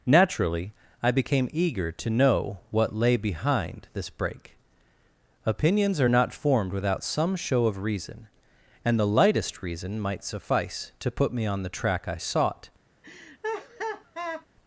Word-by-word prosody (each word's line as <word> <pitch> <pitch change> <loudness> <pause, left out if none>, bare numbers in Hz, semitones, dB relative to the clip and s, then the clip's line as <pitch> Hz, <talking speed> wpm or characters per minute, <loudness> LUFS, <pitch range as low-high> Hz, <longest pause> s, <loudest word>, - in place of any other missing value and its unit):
Naturally, 110 - +4 0.3
I 120 +1 +4
became 130 0 +1
eager 140 - 0
to 115 - -5
know 115 -5 +3
what 110 -1 +1
lay 120 +2 +4
behind 100 -8 -2
this - - -5
break. - - -6 0.9
Opinions 190 - +2
are 125 -2 +5
not 120 0 +4
formed 120 -11 +1
without 100 -1 -1
some 165 +5 0
show 130 -10 +2
of 100 -3 -2
reason, 110 +2 -5 0.6
and 120 -1 +3
the 105 - +3
lightest 200 - +4
reason 90 +3 -6
might 100 -2 -4
suffice - - -2
to - - -2
put - - 0
me 115 -3 -1
on 100 -2 -2
the 90 - -5
track - - -2
I - - -4
sought. - - -1
115 Hz, 140 wpm, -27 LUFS, 100-135 Hz, 0.9 s, are